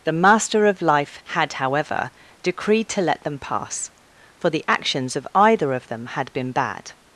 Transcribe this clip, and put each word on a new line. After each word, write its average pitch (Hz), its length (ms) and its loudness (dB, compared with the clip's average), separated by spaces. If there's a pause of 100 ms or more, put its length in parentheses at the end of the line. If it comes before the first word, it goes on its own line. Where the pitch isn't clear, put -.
The 160 80 -2
Master 202 540 4
of 202 160 2
Life 147 440 0
had, 156 280 -2
however, 139 580 -2 (300)
decreed 214 480 0
to - 120 -2
let 160 220 0
them 147 140 -6
pass, - 540 -8 (480)
for 180 100 0
the 156 180 -4
actions 131 480 -2
of 135 200 -6
either 196 380 4
of 127 140 -6
them 117 200 -8
had 135 260 -6
been 127 180 -4
bad. 120 420 -4 (220)